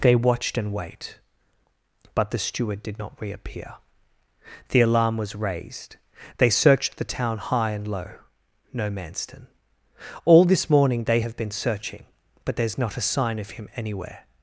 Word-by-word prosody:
They 125 -2 +7
watched 120 0 +1
and 105 -4 -2
wait, 90 -5 -9 1.0
but - - 0
the - - -1
steward 105 -4 -3
did 105 -1 -8
not 105 0 -10
reappear. 100 -2 -10 0.9
The 125 - +6
alarm 115 -1 +3
was 105 -1 -5
raised 100 -5 -7 0.4
they 125 - +6
searched 135 +5 +5
the - - -4
town 115 -3 -3
high 110 0 -1
and 105 0 -6
low 95 -3 -5 0.6
no 105 -3 -2
Manston. 95 -5 -8 0.8
All 170 +2 +10
this 180 -1 +3
morning 140 -5 +4
they 115 +1 +2
have 115 0 -4
been 110 -3 -5
searching, 110 -1 -4 0.4
but - - -3
there's 115 -3 -1
not 125 -4 -3
a - - -4
sign 115 -5 0
of 105 +1 -8
him 110 - -12
anywhere. 105 -6 -8
115 Hz, 160 wpm, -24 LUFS, 105-120 Hz, 1.0 s, All